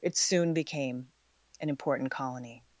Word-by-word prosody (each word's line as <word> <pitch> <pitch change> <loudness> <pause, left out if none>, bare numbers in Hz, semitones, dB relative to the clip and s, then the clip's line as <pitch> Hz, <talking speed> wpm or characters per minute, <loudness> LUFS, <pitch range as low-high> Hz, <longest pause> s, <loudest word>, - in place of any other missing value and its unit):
It 175 -1 -1
soon 170 -3 +5
became 135 -5 -3 0.5
an 155 - -3
important 140 -2 -1
colony. 125 -2 -7
140 Hz, 130 wpm, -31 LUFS, 125-160 Hz, 0.5 s, soon